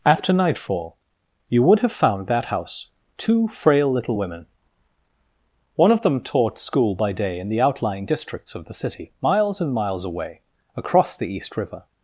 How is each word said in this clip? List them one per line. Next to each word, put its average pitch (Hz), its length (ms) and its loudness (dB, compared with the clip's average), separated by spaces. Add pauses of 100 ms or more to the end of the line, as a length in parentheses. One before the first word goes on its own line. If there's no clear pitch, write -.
After 156 280 4
nightfall 117 640 -2 (500)
you 120 160 4
would 196 180 6
have 240 100 0
found 98 360 0
that 120 180 0
house - 420 -6 (300)
two 226 300 0
frail 143 440 2
little 123 260 -2
women. 87 300 -6 (1300)
One 185 160 6
of 226 100 2
them 139 200 2
taught 117 360 0
school 113 360 0
by 101 180 -2
day 95 260 -4
in 92 100 -8
the 110 120 0
outlying 107 460 0
districts - 480 -6
of 87 120 -10
the - 80 -12
city, - 380 -8 (100)
miles 196 380 0
and 147 140 -2
miles 98 300 -2
away, 85 380 -8 (340)
across - 400 0
the 104 120 -6
East - 300 -8
River. 90 260 -8 (200)